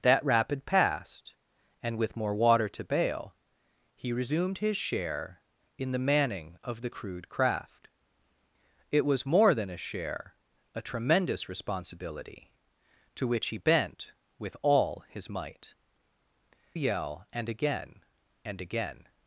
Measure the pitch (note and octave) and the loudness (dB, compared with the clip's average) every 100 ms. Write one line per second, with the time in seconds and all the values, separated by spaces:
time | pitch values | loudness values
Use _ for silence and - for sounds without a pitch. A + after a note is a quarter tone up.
0 | B2+ C3 C#3 A#2 A2+ C#3 - F#3+ A2 D2+ | 6 4 6 4 4 -4 2 4 4 0
1 | - - - _ _ _ _ _ A#2+ A2+ | -8 -18 -20 _ _ _ _ _ -4 -2
2 | A2 A2+ G#2+ G#2 A#2 A#2 G#2+ - G#2 D3 | -2 0 -2 4 6 6 4 -4 -2 0
3 | C#3+ C#2+ - _ _ _ _ _ _ _ | 0 -2 -8 _ _ _ _ _ _ _
4 | B2 A#2+ B2 D#3 F#3 F#3+ G#3+ G#3 - G#2+ | -4 -2 0 0 0 -2 -2 -2 -2 -2
5 | F2 D2 F2 F2 _ _ _ - C3 B2+ | -2 -4 -6 -14 _ _ _ -8 -4 0
6 | C3 D3 C3+ F#2+ D#2 E2+ - A2+ A#2+ - | 2 2 2 -2 -10 -10 -8 -6 -6 -6
7 | G2+ F2+ - - C3 F2 - _ - _ | -8 -8 -8 0 2 2 -6 _ -20 _
8 | _ _ _ _ _ _ _ _ _ D3 | _ _ _ _ _ _ _ _ _ 2
9 | C#3 C3+ C3+ E3+ G#3+ B2+ F#2+ F2 - G2 | 2 0 4 6 6 4 -2 -6 -6 -6
10 | D#2 - - _ _ _ _ A2+ - A#2 | -4 -6 -8 _ _ _ _ -10 -6 -4
11 | A#2+ F3+ E3+ G2 - F#2 - F#2+ F2+ F2 | 2 2 2 -4 -4 -8 -4 -4 -6 -8
12 | F2 D2+ - - _ _ _ _ _ _ | -8 -8 -10 -16 _ _ _ _ _ _
13 | _ - B2 A#2+ - A2 - D#3+ F#2 - | _ -6 -2 0 -2 0 2 2 0 -8
14 | - _ _ _ G#2 - D3 C#3+ F2 - | -18 _ _ _ -8 -2 4 4 4 -2
15 | - G#2 - G2+ D2+ - - _ _ _ | -10 -10 -8 -6 -8 -12 -20 _ _ _
16 | _ _ _ _ _ _ _ E3 C3+ F#2+ | _ _ _ _ _ _ _ -2 -2 0
17 | D2+ D#2+ - A#2+ A2+ A#2 D3 G#2+ C#2 - | -4 -8 -8 -6 -6 -2 -2 -2 -6 -18
18 | _ _ _ _ A2 F#2+ F2+ A2+ F2+ A#1 | _ _ _ _ -10 -8 -4 -4 -4 -8
19 | - _ | -20 _